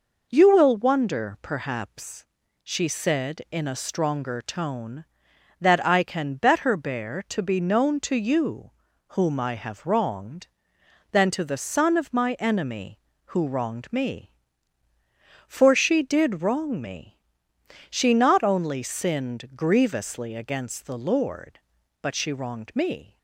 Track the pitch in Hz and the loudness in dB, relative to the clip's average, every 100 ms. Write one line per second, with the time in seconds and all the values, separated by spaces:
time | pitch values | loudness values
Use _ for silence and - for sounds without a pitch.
0 | _ _ _ 254 392 392 285 214 247 277 | _ _ _ 8 8 10 8 6 2 2
1 | 233 131 107 104 - 139 - 120 101 - | 2 -2 -4 -8 -6 -6 -4 -4 -6 -12
2 | - - _ _ _ _ - - 165 - | -18 -18 _ _ _ _ -10 -4 -2 -2
3 | 185 143 131 160 - 165 147 131 - - | -2 0 -2 -8 -8 -6 -4 -6 -8 -2
4 | 156 147 131 120 - - 156 127 113 135 | -2 -2 -4 -8 -8 -6 -6 -6 -10 -14
5 | - _ _ _ _ _ 185 180 160 180 | -16 _ _ _ _ _ 4 4 4 2
6 | 175 170 147 135 240 330 262 190 143 123 | 0 -4 -6 2 4 4 2 -2 -4 -6
7 | 107 147 - - 185 190 175 214 285 294 | -6 -10 -6 -6 -2 -2 2 2 2 0
8 | - 254 208 311 254 107 - _ _ _ | -2 -2 0 0 0 -6 -16 _ _ _
9 | _ - 175 139 123 113 117 107 156 226 | _ 0 0 0 -4 -4 -8 -8 -2 0
10 | 165 98 101 165 - _ _ _ _ _ | 0 -4 -12 -16 -18 _ _ _ _ _
11 | _ 202 190 185 151 139 - - 320 339 | _ 2 2 0 -4 -6 -2 0 2 2
12 | 285 247 247 247 226 208 139 110 98 104 | 0 -2 -2 -2 0 0 -2 -6 -12 -16
13 | _ _ _ 185 147 131 117 113 - 247 | _ _ _ -2 0 -2 -4 -6 -6 -4
14 | 254 87 - _ _ _ _ _ _ _ | -4 -6 -14 _ _ _ _ _ _ _
15 | _ _ _ - _ - 269 262 - 320 | _ _ _ -20 _ 4 6 6 2 0
16 | 277 294 311 175 180 269 311 196 104 87 | 2 2 2 0 -2 -2 -4 -6 -6 -12
17 | - _ _ _ _ _ _ - - - | -16 _ _ _ _ _ _ -20 -10 0
18 | 247 233 254 370 208 190 160 135 120 - | 2 4 6 4 4 0 0 -4 -6 -4
19 | 185 147 127 120 139 131 160 220 254 123 | -2 -2 -4 -8 -12 -4 2 4 2 -2
20 | - - 117 113 117 135 123 - - 123 | -8 -10 -8 -8 -6 -6 -6 -12 -10 -8
21 | 135 269 156 82 - - _ _ _ _ | -2 0 -2 -6 -16 -20 _ _ _ _
22 | 143 - 156 139 127 117 110 247 349 73 | -6 -4 -6 -6 -6 -8 -6 -4 -4 -4
23 | - _ | -12 _